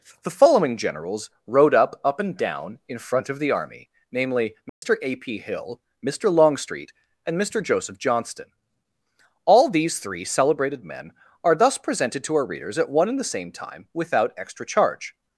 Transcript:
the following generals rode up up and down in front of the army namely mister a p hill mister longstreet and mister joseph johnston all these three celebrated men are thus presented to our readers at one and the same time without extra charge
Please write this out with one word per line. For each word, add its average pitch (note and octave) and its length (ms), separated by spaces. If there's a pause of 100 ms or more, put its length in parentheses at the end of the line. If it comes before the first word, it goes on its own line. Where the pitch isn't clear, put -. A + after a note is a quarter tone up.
(240)
the F3 80
following G3 460
generals F#2 520 (160)
rode C3+ 300
up - 280
up C#3 160
and F3 160
down F2+ 440 (100)
in B2 80
front - 320
of C#3 80
the C#3+ 140
army E2 400 (200)
namely B2 440 (100)
mister - 380
a C3 120
p B2 220
hill - 420 (220)
mister D3 260
longstreet D3+ 640 (360)
and E3 100
mister G#3 240
joseph - 380
johnston - 480 (960)
all A#3+ 240
these E3 300
three F#2 260
celebrated C#3 580
men C3 300 (300)
are E3 120
thus A#3+ 220
presented C#3 460
to A#2 120
our C3 120
readers F2+ 320
at E3 100
one D#3 200
and C4+ 100
the - 140
same F2 180
time - 420
without C3 440
extra - 280
charge - 520 (200)